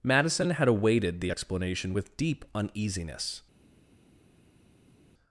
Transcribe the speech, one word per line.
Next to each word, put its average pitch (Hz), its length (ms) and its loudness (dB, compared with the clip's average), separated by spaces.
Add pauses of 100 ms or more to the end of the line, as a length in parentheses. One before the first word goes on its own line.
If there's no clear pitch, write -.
Madison 156 480 2
had 151 160 2
awaited 110 540 4
the 90 100 -2
explanation 92 680 -4
with - 240 -4
deep 151 260 -2 (100)
uneasiness. 104 880 -6 (1900)